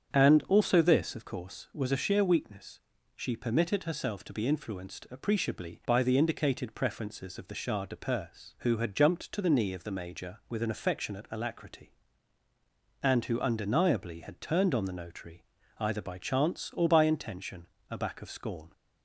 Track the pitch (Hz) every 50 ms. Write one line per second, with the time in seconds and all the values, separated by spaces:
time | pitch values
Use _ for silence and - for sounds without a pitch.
0 | _ _ - 139 135 143 151 151 - - 190 214 - - - 175 147 170 156 101
1 | - - - 113 - - - 92 87 90 - - - _ - 160 135 123 135 131
2 | - - 202 208 202 180 180 156 - - 107 98 - - - _ _ _ _ _
3 | _ _ _ - - - 117 - - 120 110 147 175 - 214 185 - 165 147 -
4 | - 123 104 95 - - 101 107 107 131 151 147 - - 101 92 92 92 - -
5 | - - 123 - - - 214 - - - 110 - 90 85 87 - _ - 120 123
6 | 127 123 127 131 156 165 - - 156 143 135 - 123 110 _ - 135 117 - -
7 | 113 104 - - 98 90 - - 95 - 104 - - - 110 101 98 95 - -
8 | - - 127 107 87 - _ - - - _ _ - 123 117 104 117 110 98 -
9 | 147 160 180 165 - - - - 180 175 151 123 107 95 92 90 - 110 98 95
10 | 90 87 87 - 90 90 95 - _ _ 120 110 117 113 107 - - 185 160 -
11 | - - 101 98 - _ 113 110 117 117 - - - 95 - - - _ _ _
12 | _ _ _ _ _ _ _ _ _ _ _ _ _ _ _ _ _ _ _ _
13 | - 135 131 123 - - 113 - - 131 117 107 104 98 117 151 185 185 - 101
14 | - 92 82 85 - - 90 _ - - 156 180 202 190 139 113 98 95 92 90
15 | 85 85 - - - 85 80 90 _ _ _ _ _ _ _ - 110 107 104 104
16 | 98 92 90 90 - - 135 131 147 170 - - - - - - 170 160 175 156
17 | 156 156 156 156 - - 95 90 - - - 87 87 _ _ _ _ _ 117 98
18 | 107 95 - - 107 - - - - 113 92 80 78 85 _ _ _ _ _ _